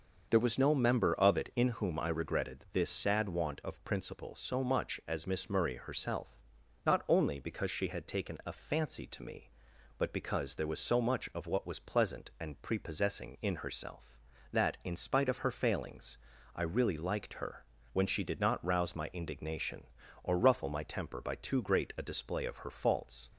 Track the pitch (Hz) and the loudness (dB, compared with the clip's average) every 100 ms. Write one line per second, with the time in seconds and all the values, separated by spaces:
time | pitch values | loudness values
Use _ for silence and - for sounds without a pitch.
0 | - - - 113 117 - 135 147 120 123 | -20 -20 4 4 6 4 4 6 4 4
1 | 92 - 101 80 - - 123 117 98 78 | 2 6 6 6 0 2 2 2 -2 0
2 | 80 80 78 78 67 65 - 92 85 - | 0 0 0 0 0 -8 -4 0 2 2
3 | 101 104 104 85 78 73 92 - - 98 | 2 2 0 0 -2 -2 -8 -10 -4 -2
4 | - - - - - 127 127 127 - - | -2 -8 -10 -8 -4 -2 0 0 0 -8
5 | - 80 95 95 - 98 80 62 - 73 | -4 -4 -2 -4 0 2 2 -2 -8 -6
6 | - 113 - - - - - - 156 180 | -2 -4 -6 -20 -20 -20 -20 -4 0 0
7 | - 175 127 71 85 - 98 - 92 90 | 4 4 4 0 -6 -4 -4 -2 -2 -2
8 | - 98 - 82 - - - 156 156 - | -4 -4 -4 -8 -8 -10 -4 -2 -2 -4
9 | 62 - 58 - - - - - - - | -6 -10 -10 -12 -16 -20 -20 -20 -20 -4
10 | 85 95 - 90 71 - 78 76 - 120 | -2 -2 -2 -2 -2 -2 -2 -2 0 2
11 | 117 127 - 85 85 95 - 85 - 123 | 2 0 -4 -8 -2 -2 -2 -8 0 2
12 | 104 64 - - 80 71 - 110 - 78 | 2 -2 -12 -8 -8 -8 -4 -4 -2 0
13 | 101 - 57 65 104 87 - - - - | 0 0 -8 -4 -2 -2 -4 -6 -8 -12
14 | - - - - - 110 90 - 92 85 | -20 -20 -20 -20 -2 2 2 0 -6 -4
15 | - 135 131 123 131 - 120 87 52 - | 0 2 2 0 -2 2 2 2 -2 -10
16 | - - - - - - 85 101 120 78 | -12 -12 -16 -20 -14 -4 0 2 2 2
17 | 85 104 - - - - - - - 95 | 0 -2 -4 -8 -8 -8 -20 -20 -2 2
18 | 95 - 87 80 104 117 87 90 87 80 | 2 2 -2 2 2 2 2 2 2 -2
19 | 78 87 80 71 78 80 - 52 - - | -6 -4 -6 -4 -4 -4 -4 -8 -14 -20
20 | - - - 90 123 123 71 73 73 - | -20 -8 0 6 6 4 -2 -4 -4 -6
21 | 85 62 - 69 - 135 104 92 69 - | -6 -6 -6 -6 0 -2 2 2 2 -6
22 | 78 78 - 85 64 - - - 120 76 | -2 -4 -2 -2 -2 -6 -12 -2 0 0
23 | - - - | -4 -12 -12